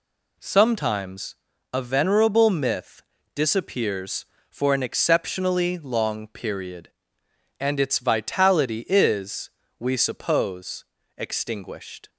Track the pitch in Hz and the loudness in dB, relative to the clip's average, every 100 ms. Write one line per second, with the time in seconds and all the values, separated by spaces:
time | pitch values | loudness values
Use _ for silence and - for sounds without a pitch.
0 | _ _ _ _ - 196 226 226 135 104 | _ _ _ _ 0 4 4 2 0 0
1 | 95 95 - - _ _ _ 135 123 135 | -4 -10 -14 -16 _ _ _ -6 -2 0
2 | 175 208 220 214 226 175 131 98 - - | 2 4 4 4 4 4 0 -2 -6 -20
3 | _ _ _ - 151 196 - 131 110 98 | _ _ _ -2 0 0 -2 -2 -2 -2
4 | 95 - - _ _ - 143 139 127 - | -6 -10 -12 _ _ -2 0 2 0 -2
5 | - 170 - - 185 180 175 180 143 117 | 2 2 2 -2 0 2 0 -4 -2 0
6 | 110 107 107 - 113 98 92 90 87 _ | 0 -2 -10 -8 -4 -4 -6 -10 -14 _
7 | _ _ _ _ _ _ 139 143 135 - | _ _ _ _ _ _ -2 0 -2 0
8 | 123 113 - - 190 180 123 110 - 196 | 0 0 -2 2 4 4 2 -2 0 4
9 | 143 104 98 - - _ _ _ 123 131 | 4 2 -2 -10 -14 _ _ _ -2 0
10 | - 104 - 147 107 92 92 - _ _ | -2 -4 0 0 0 -4 -12 -14 _ _
11 | _ - 113 - - 107 95 82 - - | _ -10 -8 -6 -4 -6 -6 -12 -12 -18
12 | - | -18